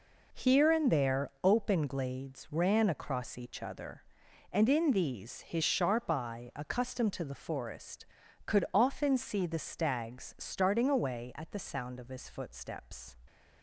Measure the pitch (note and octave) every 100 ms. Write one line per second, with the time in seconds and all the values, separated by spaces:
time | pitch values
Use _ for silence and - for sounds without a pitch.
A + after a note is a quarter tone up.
0 | _ - _ - B3+ C4 D#4 D#4+ D4 D#3
1 | C3+ C3 C#3+ _ F#3 A3 - F3+ D3 C3+
2 | B2+ C3 C3+ C3 - D3+ F3+ G#3+ G#3+ D3
3 | - B2+ B2 - A#2+ - G#2 - E2 -
4 | - _ - - - G3+ A3 D4 E4+ G3+
5 | D#3 A2+ G#2 - - E3 - - F3+ A3+
6 | - C#3+ A#2+ A#2 A#2+ - D3+ - B3 -
7 | A3 - D3 C#3 - D3 A#2 D2+ - -
8 | - - - _ - G#3 F3 G3 C4 -
9 | C#4+ C4 - G3+ F3 D#3+ - - D#3 B2+
10 | A#2 B2+ - - - - F#3+ G#3 C4 C4+
11 | C#3 A#2+ B2 - D#3+ C3+ - C3+ B2 B2
12 | A#2+ C3 - - B2+ - - G#2 - -
13 | - - - _ _ -